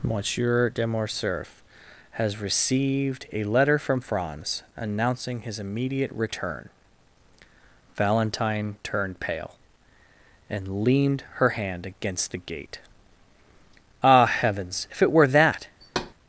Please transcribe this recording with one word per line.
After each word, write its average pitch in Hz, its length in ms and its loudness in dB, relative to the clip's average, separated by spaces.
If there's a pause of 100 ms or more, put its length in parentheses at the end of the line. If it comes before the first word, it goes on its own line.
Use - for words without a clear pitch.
"Monsieur 120 680 0
de 117 160 -2
Morcerf 107 600 -4 (640)
has 107 280 -2
received 135 880 -2
a 107 120 -4
letter 135 340 4
from 131 240 0
Franz, 82 640 -4 (140)
announcing 117 640 -2
his 107 180 -8
immediate 123 560 -4
return." 90 540 -6 (1300)
Valentine 107 880 0
turned 95 340 -4
pale, 82 360 -8 (920)
and 98 360 -4
leaned 139 400 2 (140)
her 127 100 4
hand 92 360 -4
against 95 460 -6
the 101 80 -8
gate. 80 400 -12 (1300)
"Ah 127 220 10
heavens, 101 680 -2
if - 100 0
it 165 80 4
were 151 160 8
that! 147 400 4 (640)